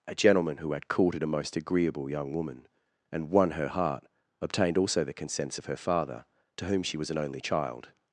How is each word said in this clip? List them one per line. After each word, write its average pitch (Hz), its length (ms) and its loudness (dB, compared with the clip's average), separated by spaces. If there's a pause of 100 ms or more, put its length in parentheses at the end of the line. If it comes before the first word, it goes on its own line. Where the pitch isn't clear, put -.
A 98 80 -10
gentleman 87 420 6
who 78 160 -4
had 71 140 -8
courted 85 360 2
a 80 40 0
most 76 280 -2
agreeable 80 540 0
young 71 240 -4
woman, 71 340 -4 (440)
and 80 180 -4
won 92 220 6
her 78 180 -2
heart, 80 360 -2 (360)
obtained 87 360 2
also 92 260 2
the 69 100 -4
consents - 460 -6
of - 80 -12
her 69 120 -6
father, 73 480 -2 (320)
to 104 80 -8
whom 95 180 0
she - 140 -6
was 76 140 -4
an 80 60 -2
only 69 240 -4
child. 64 480 -4 (240)